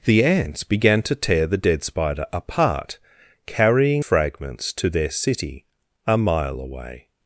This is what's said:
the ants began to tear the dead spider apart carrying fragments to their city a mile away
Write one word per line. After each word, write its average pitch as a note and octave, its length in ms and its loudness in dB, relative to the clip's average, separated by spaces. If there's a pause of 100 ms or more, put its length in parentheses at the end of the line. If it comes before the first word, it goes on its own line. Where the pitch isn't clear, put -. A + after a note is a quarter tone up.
the A2 200 6
ants D#3+ 400 0
began G#2+ 400 2
to - 120 -2
tear A#2+ 320 0
the F#2+ 100 -2
dead F2 280 0
spider D2 480 -4
apart F2+ 680 -2 (480)
carrying C3+ 580 2
fragments D2 760 -2
to - 140 -2
their D#2 220 0
city - 560 -6 (400)
a A2 100 2
mile D#2+ 440 0
away B1+ 480 -14 (160)